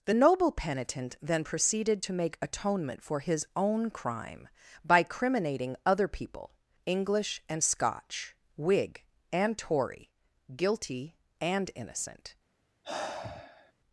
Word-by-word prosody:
The 200 - +3
noble 315 - +7
penitent 130 -4 -5
then 160 +1 +1
proceeded 210 +6 +2
to 190 0 -3
make 170 -3 -1
atonement 195 -11 -2
for 150 -2 -3
his 160 0 -1
own 215 +5 +1
crime 120 - -7 0.4
by 175 +1 +8
criminating 150 - -1
other 195 +1 +5
people, - - -12 0.3
English 195 +3 0
and 160 0 -4
Scotch, - - +1 0.2
Whig 185 +7 +1 0.3
and 210 +6 +2
Tory, - - -2 0.5
guilty 165 - -2 0.3
and 185 +3 0
innocent. 115 -6 -7
175 Hz, 110 wpm, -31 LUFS, 150-205 Hz, 0.5 s, by